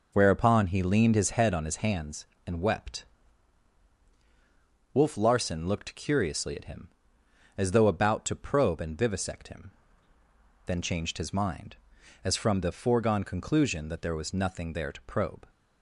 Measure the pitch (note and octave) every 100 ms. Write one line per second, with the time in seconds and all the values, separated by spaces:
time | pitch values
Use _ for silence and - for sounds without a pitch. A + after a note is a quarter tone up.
0 | _ G#2 G2 F#2+ A#2 A2+ F#2+ F#2+ F2+ G#2+
1 | A2+ A2 F#2+ - A2 F2 D#2 - G#2+ F#2
2 | D2+ - - _ - E2+ F2+ F2 - -
3 | - _ _ _ _ _ _ _ _ _
4 | _ _ _ _ _ _ _ _ _ B2
5 | D3 - A2 B2 - D#2+ E2+ G2+ - -
6 | - D3 E2+ C#2 D2+ C#2+ - D2+ - _
7 | _ _ _ _ _ - F#2+ G#2 A2 -
8 | G#2 A2 - - - C#3+ A#2+ D#2+ E2 D#2+
9 | A#2 F#2+ - - - - F#2+ _ _ _
10 | _ _ _ _ _ _ - F2+ - F2
11 | E2 - F2 F#2+ G2+ C#2+ G#2 - _ _
12 | - - G2 - A2+ F#2+ F2 - B2 A#2+
13 | A2+ G#2+ F#2+ F2+ - D3+ C3 D#2+ D#2 D#2+
14 | E2+ D#2+ D#2 F#2+ F#2 - E2 D#2+ C#2+ -
15 | - - F#2 - - _ _ _